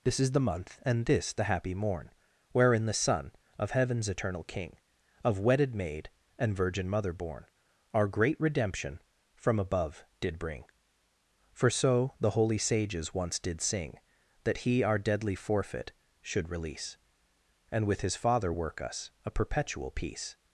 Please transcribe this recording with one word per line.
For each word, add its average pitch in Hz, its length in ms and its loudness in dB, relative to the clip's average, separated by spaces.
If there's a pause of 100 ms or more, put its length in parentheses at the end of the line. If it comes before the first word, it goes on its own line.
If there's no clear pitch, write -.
This 127 160 0
is 131 120 2
the 143 80 2
month, 92 440 -2
and 117 220 2
this 127 260 2
the - 120 -2
happy 92 320 0
morn, 95 360 -4 (420)
Wherein 123 340 4
the 110 60 -2
Son 85 380 0 (280)
of 104 120 -2
heaven's 123 380 0
eternal 90 340 -4
king, - 360 -10 (440)
Of 104 160 2
wedded 127 360 4
maid 78 340 -6 (300)
and 107 180 0
virgin 92 320 0
mother 101 240 0
born, 82 320 -8 (480)
Our 107 140 6
great 104 320 2
redemption 123 600 -2 (340)
from 113 240 2
above 90 440 -2 (160)
did 85 200 -4
bring 78 260 -8 (880)
For - 160 4
so 127 500 2
the 107 120 2
holy 110 260 2
sages 104 560 -2
once 90 240 -4
did 85 240 -4
sing 85 380 -4 (440)
That - 160 0
He 123 220 2
our 107 160 2
deadly 104 380 0
forfeit - 560 -2 (280)
should 85 300 -2
release, 82 480 -8 (720)
And 110 160 0
with 101 160 2
His 92 140 -2
Father 117 360 2
work 82 300 -4
us - 320 -10 (140)
a 110 40 -4
perpetual - 640 -2
peace. - 460 -8 (160)